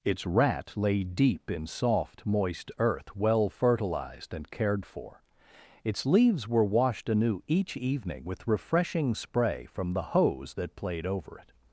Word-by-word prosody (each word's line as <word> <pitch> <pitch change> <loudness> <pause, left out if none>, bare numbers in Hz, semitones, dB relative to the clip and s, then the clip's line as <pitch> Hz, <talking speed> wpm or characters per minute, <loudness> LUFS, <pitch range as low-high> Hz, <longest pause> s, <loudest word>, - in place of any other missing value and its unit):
Its - - -1
rat - - +2
lay 100 -1 +1
deep 95 +3 +1
in 80 - -5
soft, - - -1
moist 100 -5 -1
earth - - 0
well 110 0 +3
fertilized 95 - -1
and 75 -1 -9
cared 100 -3 -1
for; - - -14 0.6
its 110 +3 -3
leaves 195 - +5
were 115 -2 +4
washed 115 +3 +1
anew 110 -3 +1
each 180 0 0
evening 125 - -4
with 90 +5 -9
refreshing 155 +4 +1
spray 115 - -1
from 90 -1 -5
the 95 -3 -4
hose 65 +1 +2
that - - -6
played 85 -2 -5
over 95 -2 -5
it. - - -24
105 Hz, 155 wpm, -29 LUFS, 90-120 Hz, 0.6 s, leaves